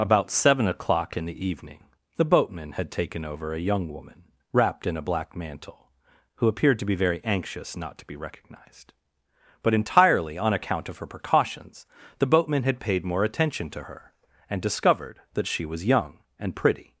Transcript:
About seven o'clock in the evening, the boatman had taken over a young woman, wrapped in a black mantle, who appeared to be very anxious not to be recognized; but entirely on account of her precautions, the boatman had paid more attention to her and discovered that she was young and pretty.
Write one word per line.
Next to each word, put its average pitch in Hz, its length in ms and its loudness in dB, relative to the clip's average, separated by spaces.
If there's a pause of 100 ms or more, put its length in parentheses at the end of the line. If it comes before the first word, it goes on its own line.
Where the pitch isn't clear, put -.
About 101 300 2
seven 135 360 4
o'clock 85 480 0
in 82 100 -4
the 85 200 -6
evening, 80 380 -8 (340)
the 165 80 2
boatman 98 460 2
had 90 180 -4
taken 85 340 -4
over 78 300 -6
a 80 60 -4
young 92 280 0
woman, 73 360 -14 (280)
wrapped 110 360 2
in 82 100 -2
a 76 100 -6
black 82 280 -2
mantle, 78 560 -12 (460)
who 120 100 2
appeared 120 320 2
to 107 60 -4
be 101 100 0
very 87 280 0
anxious 95 540 -4
not 82 220 -8
to - 80 -20
be 73 80 -12
recognized; - 800 -16 (680)
but 110 140 4
entirely 107 640 4
on 107 140 2
account 87 360 -2
of 90 80 -12
her 82 100 -10
precautions, - 760 -2 (320)
the - 80 2
boatman 151 380 2
had 127 160 -2
paid 95 260 0
more 92 180 0
attention 110 460 -2
to 73 140 -10
her - 320 -16 (340)
and 101 100 -4
discovered 98 640 0 (140)
that - 100 -2
she - 200 -4
was 82 200 -6
young 104 380 0 (160)
and 98 160 -6
pretty. - 340 0 (100)